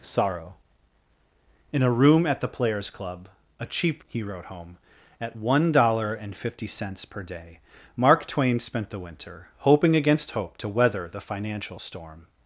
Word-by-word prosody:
SORROW - - -3 1.2
In 145 -3 +1
a 125 - +4
room 145 +7 +6
at 140 -4 -1
the - - -1
Players 110 -5 -2
Club 90 -1 -11 0.3
"a - - -7
cheap," 165 -3 -1
he 115 - -5
wrote 95 -4 -10
home, 85 -1 -15 0.4
"at 115 0 -8
one 135 +9 +2
dollar 115 -6 +3
and 105 -3 -10
fifty 115 +1 -7
cents 95 -2 -6
per 105 - -11
day" 85 -2 -14 0.4
Mark - - +5
Twain 125 -4 +1
spent 115 -3 -4
the 100 - -8
winter, 85 -4 -14
hoping 150 +3 +5
against 150 0 +3
hope - - -6
to 105 - -7
weather 110 -6 +1
the 100 - -10
financial 105 0 -7
storm. 80 0 -12
110 Hz, 165 wpm, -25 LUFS, 95-130 Hz, 1.2 s, room